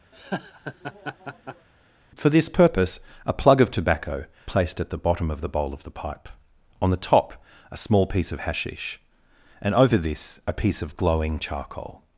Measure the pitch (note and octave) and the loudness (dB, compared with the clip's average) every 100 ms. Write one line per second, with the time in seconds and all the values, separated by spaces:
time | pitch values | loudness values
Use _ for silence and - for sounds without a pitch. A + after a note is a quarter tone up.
0 | _ - - F3+ - - D3+ - C#3+ G3+ | _ -20 -10 -10 -10 -16 -16 -14 -16 -12
1 | D3+ - E3 - - - _ _ _ _ | -14 -14 -18 -16 -18 -20 _ _ _ _
2 | _ - D3 D#3+ - - E3+ - F#2 - | _ -2 2 2 2 4 4 4 0 -2
3 | - - - - C#3 C3 B2 - E2 D#2 | -12 -10 -6 2 4 6 4 2 0 -2
4 | - C#2 - _ - G2+ F2 - E2+ D#2+ | -2 -8 -10 _ -2 0 0 -2 -6 -2
5 | F2 E2+ E2 D2 D2+ D2 C#2+ C#2 E2 - | -2 0 -2 -4 -4 -4 -4 -8 -14 -12
6 | D2+ D2 - - _ _ _ _ F#2+ F#2 | -10 -12 -16 -20 _ _ _ _ 0 0
7 | - C3 - - - - - - - G#2 | 4 2 2 -16 -20 -20 -14 -10 2 2
8 | F#2 G2 E2 D2+ - D#2+ - - - - | 4 0 -4 -6 -6 -6 -8 -10 -12 -14
9 | _ _ _ _ _ - G2+ G2 C3 A2 | _ _ _ _ _ -6 0 4 4 4
10 | D#2+ D2+ - - - - G#2 E2+ D#2 - | 0 -4 -8 -8 -8 -2 -2 -2 -6 -2
11 | F2+ D#2+ D#2 D#2 - C#2+ C#2 - - - | 0 2 0 -4 -6 -8 -10 -12 -14 -16
12 | _ | _